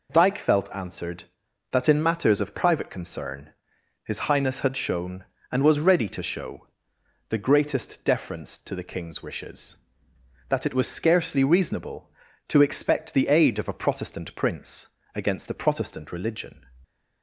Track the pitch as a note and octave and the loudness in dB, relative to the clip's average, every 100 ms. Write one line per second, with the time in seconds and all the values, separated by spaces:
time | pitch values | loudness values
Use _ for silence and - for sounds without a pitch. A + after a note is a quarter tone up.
0 | _ D#3+ F#3+ G3 - G2+ - G2+ F#2 - | _ 4 4 2 2 2 0 -8 -6 -4
1 | F2 E2+ - _ _ _ _ B2+ C#3 D3 | -6 -8 -14 _ _ _ _ 0 4 4
2 | D#3+ E3+ A#2 G2+ G2+ - F3+ D#3+ - F#2 | 2 0 2 2 0 0 0 0 -4 -8
3 | E2+ - C#2 C#2 D2 _ _ _ _ _ | -6 -6 -6 -10 -14 _ _ _ _ _
4 | - G#2+ - C#3+ C3+ - C3+ C3 - F2 | -4 -4 0 0 0 0 -2 -2 -4 -4
5 | F2+ F#2 - _ _ C3 C#3+ D3 E3 F3 | -4 -10 -14 _ _ 2 2 4 2 2
6 | G#2+ - E2+ - C2 C#2 _ _ _ _ | 0 -4 -6 -6 -8 -12 _ _ _ _
7 | _ _ _ A2 A2+ D3 D3 B2+ - - | _ _ _ -4 4 4 4 -2 -2 -2
8 | - B2 - E2 D2+ - - F2+ F2+ F#2 | -2 -2 -2 -8 -6 -6 -6 -8 -6 -8
9 | E2 D#2+ D#2 - - - - - _ _ | -8 -10 -10 -10 -10 -6 -6 -8 _ _
10 | _ _ _ _ _ C3 C#3+ B2+ B2+ - | _ _ _ _ _ -2 0 2 2 4
11 | E3 F3 - C#3+ C3+ F3+ F3+ F#2+ D#2 C#2 | 4 2 2 0 4 4 2 -2 -6 -12
12 | _ _ _ _ - D3 C#3+ - - D#3+ | _ _ _ _ 2 4 6 4 2 0
13 | - C3+ C3+ D#3 D3 G#2 - - - - | 0 0 4 4 4 2 -4 -2 -2 0
14 | A2 - D#2+ - B2+ E2 - - - _ | -4 -4 -10 -2 -2 -2 -4 -4 -6 _
15 | _ G#2+ G2+ F#2+ - - - D3 G#2+ - | _ -4 -2 -2 -4 -2 -2 0 -4 -6
16 | D2+ F2 G#2 G#2+ - - _ - _ _ | -10 -6 -4 -6 -10 -14 _ -20 _ _
17 | _ _ | _ _